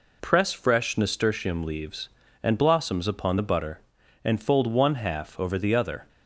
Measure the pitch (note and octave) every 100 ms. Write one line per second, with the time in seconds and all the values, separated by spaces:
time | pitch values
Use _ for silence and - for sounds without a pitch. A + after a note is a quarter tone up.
0 | _ _ - E3+ F#3+ - B2+ A#2 - -
1 | G#2 - A2 G#2 G2 E2+ D#2+ D#2 D#2 -
2 | - _ _ _ A2+ A2 D3 E3 - F2+
3 | F#2+ G2+ F#2 F#2+ G#2 E2+ D#2 D#2 _ _
4 | _ _ - A2 - C#3 A#2+ A#2 C#3+ C#3
5 | G#2 D#2 D2 - F#2 F#2 G#2 A#2 F2 D2
6 | - _